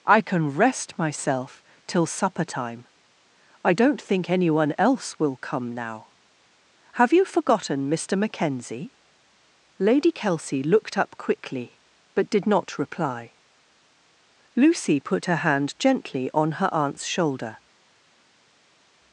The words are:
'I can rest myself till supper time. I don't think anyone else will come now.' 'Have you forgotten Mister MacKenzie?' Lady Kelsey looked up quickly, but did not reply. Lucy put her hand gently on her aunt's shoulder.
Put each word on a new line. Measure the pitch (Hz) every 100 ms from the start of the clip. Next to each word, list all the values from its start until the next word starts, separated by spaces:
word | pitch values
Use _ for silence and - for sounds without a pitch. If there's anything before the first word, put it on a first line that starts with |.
'I | - 214
can | - 180 151
rest | 139 240 - - -
myself | 156 143 - 131 131 - _ _
till | - 185 165
supper | - 190 -
time. | 160 143 120 117 - _ _ _ _ _ _ _
I | 190
don't | 175 247 226
think | - 190 175
anyone | 185 175 156 151 151
else | 208 254 - -
will | 156 131
come | - 139 120
now.' | 120 117 110 110 _ _ _ _ _ _ _ _
'Have | - 240
you | 339
forgotten | 381 349 - 220 - 139 139
Mister | 160 - 196
MacKenzie?' | 214 - 165 127 - 113 208 _ _ _ _ _ _ _ _ _
Lady | 190 277 339
Kelsey | - 208 165 - 139
looked | 147 214 - -
up | - -
quickly, | - - - 131 120 _ _ _ _
but | - 185
did | 214 196
not | 196 - -
reply. | 143 - 151 120 117 _ _ _ _ _ _ _ _ _ _ _ _
Lucy | - 302 339 - 143
put | - 185
her | 190 165 160
hand | 139 143 -
gently | 262 262 - 131 131
on | 151 156
her | 151 190
aunt's | 160 143 -
shoulder. | - - 160 131 117 110 _ _ _ _ _ _ _ _ _ _ _ _ _ _ _